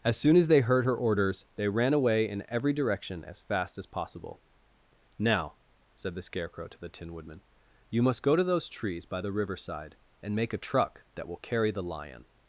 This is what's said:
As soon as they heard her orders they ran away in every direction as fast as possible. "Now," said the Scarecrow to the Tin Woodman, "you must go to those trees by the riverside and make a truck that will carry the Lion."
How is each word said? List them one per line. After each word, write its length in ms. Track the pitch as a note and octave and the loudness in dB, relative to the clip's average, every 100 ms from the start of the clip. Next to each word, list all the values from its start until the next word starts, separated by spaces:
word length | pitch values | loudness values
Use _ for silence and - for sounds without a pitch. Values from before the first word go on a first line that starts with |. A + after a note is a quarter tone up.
As 140 | A2+ - | 2 4
soon 180 | D3 | 6
as 120 | F3 D#3+ | 6 8
they 140 | D3+ | 6
heard 260 | A#2 B2+ B2 | 6 4 4
her 100 | A#2 | 2
orders 500 | A#2+ G#2 G2 F#2+ - - | 2 4 2 0 -8 -2
they 100 | G#2 | 0
ran 240 | G#2 B2+ | 2 2
away 360 | D3 B2 A2 A2 | 4 4 4 2
in 160 | G2+ - | -2 -4
every 240 | A#2+ C#3+ | -2 0
direction 520 | C#3+ B2+ G2 - F2+ - | 0 0 -2 -4 -10 -10
as 140 | - | -16
fast 380 | _ G2 F2 - | _ -2 -2 -8
as 80 | - | -8
possible. 560 | F#2+ E2 - E2 - _ _ _ _ _ _ _ - | -6 -6 -10 -14 -14 _ _ _ _ _ _ _ -2
"Now," 380 | A2 G#2 D2+ - _ _ _ | 0 0 -2 -12 _ _ _
said 220 | - F#2+ F2+ | -10 -8 -6
the 60 | |
Scarecrow 480 | - F#2 E2+ - D#2+ | -6 -6 -6 -8 -14
to 100 | - | -12
the 80 | E2+ | -14
Tin 240 | - E2 | -12 -12
Woodman, 300 | E2 D#2+ D#2 _ _ _ _ _ | -12 -14 -18 _ _ _ _ _
"you 120 | A2+ | 2
must 220 | B2+ B2 | 2 2
go 100 | C#3 | 2
to 100 | D#3+ | 2
those 260 | F3+ F3 - | 2 0 -2
trees 340 | - G#2+ E2+ | -6 -4 -4
by 160 | - F#2 | -6 -6
the 140 | G2+ | -2
riverside 640 | G2+ G2 F2+ - D#2+ D#2 - _ _ | -2 -2 -4 -8 -10 -10 -18 _ _
and 120 | G#2 | -4
make 200 | G#2 A2+ | -2 -2
a 120 | G#2+ - | -4 -2
truck 380 | C3+ G#2+ - _ - | 0 0 -4 _ -14
that 120 | C#2+ | -10
will 80 | F2 | -12
carry 340 | - A#2 A2 | -4 0 0
the 140 | G2+ | -2
Lion." 400 | F2 D#2 D2+ B1 B1 _ | -6 -8 -10 -16 -20 _